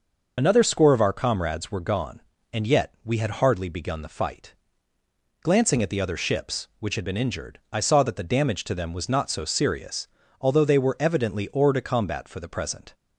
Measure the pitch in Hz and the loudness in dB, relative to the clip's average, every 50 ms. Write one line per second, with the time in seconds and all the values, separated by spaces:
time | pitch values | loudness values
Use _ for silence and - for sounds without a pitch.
0 | _ _ _ _ _ _ _ - 127 170 208 240 220 - - - 156 147 135 110 | _ _ _ _ _ _ _ 0 2 4 4 4 4 4 4 6 6 6 8 6
1 | 110 98 - - - 123 113 95 85 80 78 87 - - 104 95 87 107 107 95 | 4 2 2 0 0 0 0 0 -2 -2 -4 -6 -8 -8 -8 -6 -2 -2 -2 -2
2 | 76 64 - - _ _ _ _ _ _ - 113 107 110 143 120 78 - _ _ | -4 -6 -10 -18 _ _ _ _ _ _ -6 -4 0 2 2 2 2 -2 _ _
3 | _ 110 117 110 113 104 101 - 147 135 117 92 92 90 82 90 78 87 82 80 | _ -4 -2 -2 -2 -4 -2 2 2 2 2 2 -4 -6 -6 -8 -6 -6 -8 -8
4 | 76 71 - - 101 73 - _ - - _ _ _ _ _ _ _ _ _ _ | -8 -12 -4 -4 -4 -4 -4 _ -20 -20 _ _ _ _ _ _ _ _ _ _
5 | _ _ _ _ _ _ _ _ _ 156 180 226 233 - - 123 104 92 104 98 | _ _ _ _ _ _ _ _ _ 2 4 4 4 4 2 2 0 0 0 -2
6 | 95 90 85 - - - 123 - - - - - - _ _ _ 110 104 - 110 | -2 -2 -4 -4 -2 -2 -2 -2 -2 -8 -10 -10 -10 _ _ _ -6 -4 -4 -4
7 | 90 98 92 104 127 127 95 78 65 58 - - _ _ - 110 104 - 156 143 | -4 -4 -4 -2 -2 -4 -4 -6 -10 -14 -18 -20 _ _ -4 -4 0 4 4 4
8 | 135 117 104 - 90 82 123 131 147 131 98 - - - 101 87 85 82 82 92 | 4 2 -2 -6 -4 -2 0 0 0 0 -2 -4 -4 -6 -4 -4 -4 -6 -6 -8
9 | - - 123 139 - - - - 78 - - - 151 117 82 67 - - - - | -4 -2 -2 -2 -2 -4 -6 -6 -6 -6 -2 0 0 0 0 -2 -8 -10 -10 -12
10 | - _ _ _ _ _ _ _ - 135 135 156 151 143 143 139 127 131 127 - | -12 _ _ _ _ _ _ _ -2 2 2 4 4 4 4 4 4 2 -2 0
11 | 143 165 170 151 123 107 80 107 101 - - 139 143 143 131 131 - - 127 120 | -2 0 0 0 -2 -2 -2 -4 -6 -4 0 2 2 2 2 0 -2 -2 -2 -2
12 | 104 82 85 69 - - - 92 85 82 - - 80 76 - - - - _ _ | 0 -2 -4 -8 -10 -12 -12 -12 -12 -8 -6 -6 -6 -6 -8 -12 -14 -20 _ _
13 | _ _ _ | _ _ _